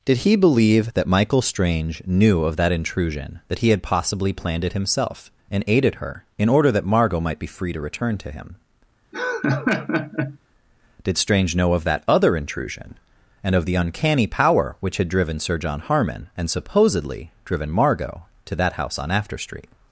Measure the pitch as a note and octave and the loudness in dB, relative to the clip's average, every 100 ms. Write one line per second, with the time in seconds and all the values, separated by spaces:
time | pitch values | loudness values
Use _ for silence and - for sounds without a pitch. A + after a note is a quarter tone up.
0 | - B2+ G3 G#3+ F#3 A#2+ A2 A2 A2 - | 2 2 4 6 6 6 6 4 2 -2
1 | E2+ F#2 G#2+ C3 - - F2+ D#2+ D#2+ E2 | 2 2 4 2 0 0 0 0 -2 -6
2 | F#2+ F#2 A2 F2+ D#2+ D#2+ F2 E2+ E2 - | 0 4 6 4 2 0 0 0 -2 -2
3 | E2+ D2 C2+ E2 _ G2 A2+ G2+ - F2+ | -2 -4 -8 -14 _ -2 2 2 2 -2
4 | - G2+ F#2+ F#2+ F2 E2 F2 G2+ F#2+ - | -2 -2 -2 -2 -4 -2 -2 -2 -2 -2
5 | B2 - - _ _ G2+ - A#2 B2+ - | -4 -8 -20 _ _ -4 2 2 2 -2
6 | - - _ - G#2+ C#3 C#3+ G2+ F2+ A2 | -10 -12 _ -2 2 4 4 2 2 2
7 | A2+ F2 E2 - D#2+ - F2+ D#2 D2+ - | 2 0 -2 -4 -10 -6 -6 -4 -8 -4
8 | A#2+ G#2 - C#2+ - F#2 _ _ _ _ | -4 -4 -8 -12 -16 -20 _ _ _ _
9 | _ G4+ B4 A#4 - - - G3+ - D#3+ | _ -8 -6 -2 -2 0 -2 -2 -2 -6
10 | - - - - _ _ _ _ _ - | -4 -6 -6 -8 _ _ _ _ _ -8
11 | - F2 - G2+ F#2 F2 F2+ F2 E2 D#2 | -4 -4 0 2 2 2 2 2 0 -2
12 | - E3 F3+ E2 D2 - B1 - - - | 2 4 4 2 -4 -8 -8 -10 -16 -20
13 | _ _ _ _ G2 F#2 E2 F2+ E2+ - | _ _ _ _ 0 2 2 0 0 -2
14 | D#3 D3 G2+ - D3 D3 C#2 - F#2+ - | 0 2 0 2 2 2 0 -4 -6 -2
15 | F2 F#2 D#2+ D#2 - E2 D#2 D2 - D3+ | 0 0 0 -4 -4 -4 -2 -6 -2 0
16 | F#2+ A1 - - E2 F2+ - G#3 A3 G2 | 0 -4 -12 -6 -4 -4 0 2 4 2
17 | C#2+ - - _ - E2+ D2+ F2 C#3+ F2+ | -4 -10 -12 _ -6 -4 0 2 2 2
18 | C2+ - - _ - E2 F2+ - C#2 - | -4 -8 -18 _ -8 -2 -2 -2 -6 -6
19 | C#2+ G2 G#2 - - - - _ _ | -4 -4 -4 -10 -12 -14 -18 _ _